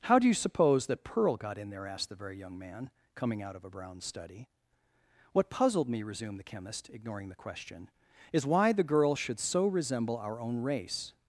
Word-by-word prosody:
"How 245 +2 +8
do 250 - +6
you 240 - +8
suppose 135 - +4
that - - -3
pearl - - +2
got 105 -1 -8
in 105 0 -10
there?" 100 -1 -10
asked 95 -1 -5
the 105 - -13
Very 100 -1 -11
Young 90 -2 -13
Man, 95 +8 -12 0.3
coming 115 -4 -3
out 100 -1 -10
of 95 - -16
a 95 - -14
brown 95 -1 -13
study. 90 +8 -10 0.8
"What 195 -1 +3
puzzled 230 - +3
me," 115 -3 -3
resumed 105 -1 -8
the - - -16
Chemist, 105 +1 -10
ignoring 110 -4 -10
the 95 - -15
question, - - -12 0.4
"is 155 -4 +3
why 195 +9 +6
the 195 -3 +3
girl 150 -2 +4
should 125 -4 -3
so 180 - +2
resemble 130 - 0
our 110 0 -7
own 120 +1 -4
race. 125 - -3
115 Hz, 205 wpm, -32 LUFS, 100-145 Hz, 0.8 s, How